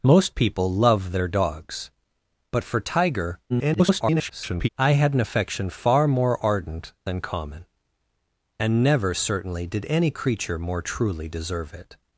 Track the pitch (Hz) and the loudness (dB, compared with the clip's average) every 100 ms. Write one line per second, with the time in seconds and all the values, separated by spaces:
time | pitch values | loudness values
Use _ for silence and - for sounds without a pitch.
0 | 127 175 - - 110 98 92 92 120 110 | 8 6 6 0 0 2 0 4 4 4
1 | 92 92 90 98 87 78 - - - _ | 0 -2 0 0 0 -2 -12 -14 -14 _
2 | _ _ _ _ _ 120 - 120 - 165 | _ _ _ _ _ -6 -2 -4 -2 0
3 | 180 113 87 92 _ 123 127 107 90 - | 0 -2 -6 -8 _ -2 0 2 2 2
4 | 113 160 - - - 87 113 - 135 143 | 0 0 -2 -12 -6 -2 -2 0 2 4
5 | 143 135 110 113 95 - 95 - 120 135 | 4 2 0 -2 -2 -4 -6 -2 2 4
6 | 151 127 123 120 107 104 80 82 - _ | 4 2 2 2 0 0 -2 -10 -10 _
7 | - 90 - 87 76 76 87 _ _ _ | -6 -6 -4 -6 -6 -12 -18 _ _ _
8 | _ _ _ _ _ - 110 113 131 147 | _ _ _ _ _ -4 0 4 4 2
9 | 95 87 - 98 92 87 87 107 - 156 | 0 -2 -2 -4 -4 -6 -4 -6 -2 0
10 | 165 - 135 113 - 82 85 90 - - | 0 0 -2 -2 -4 -4 -4 -4 -6 -2
11 | 110 82 80 82 85 85 78 85 80 - | -2 -2 -6 -8 -6 -6 -6 -14 -20 -20
12 | _ | _